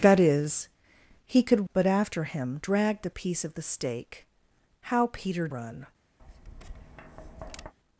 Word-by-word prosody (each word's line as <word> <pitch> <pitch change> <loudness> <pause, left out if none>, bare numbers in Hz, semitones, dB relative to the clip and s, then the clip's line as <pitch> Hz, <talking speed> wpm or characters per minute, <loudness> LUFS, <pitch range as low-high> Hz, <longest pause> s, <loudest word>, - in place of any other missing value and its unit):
That 195 -2 +9
is, 150 -3 +3 0.6
he 255 -1 +5
could 225 -6 +3
but 185 0 +2
after 195 -4 +1
him 130 -2 -6
dragged 205 +1 0
a 175 - -5
piece 180 -3 -4
of 160 -1 -8
the 165 - -9
stake. 125 -6 -6 0.6
How 240 -1 +1
Peter 175 -5 -4
run! 115 -3 -11
180 Hz, 120 wpm, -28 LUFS, 150-205 Hz, 0.6 s, That